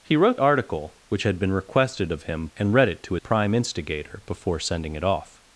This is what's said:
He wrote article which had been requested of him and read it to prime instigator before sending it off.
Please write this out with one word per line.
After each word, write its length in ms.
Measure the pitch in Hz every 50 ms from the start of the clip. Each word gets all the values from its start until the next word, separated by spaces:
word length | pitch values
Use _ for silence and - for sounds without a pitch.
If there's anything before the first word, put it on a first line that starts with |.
| _
He 120 | - 156
wrote 240 | 151 185 233 240 -
article 560 | 135 143 147 131 - - 85 78 76 78 - _ _ _
which 120 | 107 98
had 160 | - 107 95
been 140 | 87 101 95
requested 600 | 95 95 - - - 135 131 127 - - 98 80
of 120 | 82 76 -
him 240 | - 82 80 80 76 _
and 180 | - 104 101 107
read 140 | 131 131
it 160 | 104 82 - -
to 120 | - -
prime 380 | - - - 113 107 104 101 104
instigator 680 | 120 117 - - - 78 80 80 76 73 - - - -
before 340 | - 85 - - 95 85 76
sending 340 | - - 90 85 80 78 78
it 100 | 76 82
off. 360 | 95 95 76 - - - - _ _ _